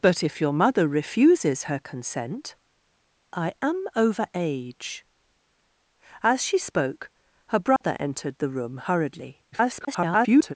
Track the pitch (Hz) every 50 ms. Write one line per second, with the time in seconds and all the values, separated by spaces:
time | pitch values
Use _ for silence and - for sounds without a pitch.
0 | - 185 175 - - 151 - - 160 147 143 151 190 247 262 - 170 147 143 151
1 | 143 - - 220 262 320 359 330 - - 139 - - - 147 143 _ - - 127
2 | 120 - - 139 120 123 180 269 - - - _ _ _ _ _ _ _ _ _
3 | _ _ _ _ _ _ - 180 165 170 - _ - 285 339 381 381 - _ 233
4 | 226 226 202 - 220 - - 180 175 160 143 131 123 123 127 _ - - - -
5 | _ _ _ _ _ _ _ _ _ _ _ _ _ _ _ _ _ _ _ _
6 | _ - - - - 214 254 254 - - - 370 - - _ 175 139 131 - _
7 | - - _ _ _ _ _ _ _ - - 208 180 - 262 262 - 175 - -
8 | 147 143 135 - - 143 143 _ 151 135 131 131 120 117 127 135 - - 180 170
9 | 156 135 - 165 131 127 - _ _ _ - - 233 247 - - - 285 - -
10 | 170 165 175 214 247 - 233 294 - - 135